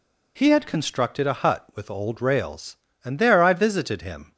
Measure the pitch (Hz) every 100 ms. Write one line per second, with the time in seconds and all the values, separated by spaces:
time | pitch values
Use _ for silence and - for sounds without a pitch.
0 | _ _ _ - 285 294 - 170 - -
1 | 120 - 143 127 165 110 _ - 101 101
2 | 104 113 127 135 82 71 - - _ _
3 | 123 143 233 190 175 175 214 196 - 104
4 | 95 76 76